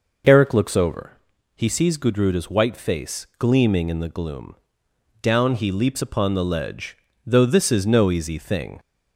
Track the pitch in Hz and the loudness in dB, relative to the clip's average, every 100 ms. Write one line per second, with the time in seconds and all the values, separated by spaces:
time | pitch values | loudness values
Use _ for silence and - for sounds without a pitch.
0 | _ _ - 139 139 107 98 101 87 - | _ _ 6 6 6 0 0 0 -2 -4
1 | - _ _ _ _ _ 113 - 175 151 | -16 _ _ _ _ _ -4 0 -2 0
2 | 120 101 98 90 - 95 120 - - 80 | -4 0 0 0 -2 0 -2 -2 -6 -6
3 | 64 - - _ 120 131 117 92 82 82 | -6 -12 -14 _ 0 2 4 2 0 -4
4 | 82 85 82 69 50 - _ _ _ _ | -6 -8 -8 -10 -16 -20 _ _ _ _
5 | _ _ 113 117 127 120 104 95 127 - | _ _ 0 2 0 0 -2 0 -2 -4
6 | - - 98 95 90 85 60 52 - - | -6 -2 -2 -2 -2 -4 -6 -10 -16 -18
7 | _ _ - 123 123 185 - 107 98 117 | _ _ 0 2 4 2 2 0 2 4
8 | 98 87 78 78 - 92 57 53 _ _ | 4 0 -4 -10 -6 -6 -6 -14 _ _
9 | _ | _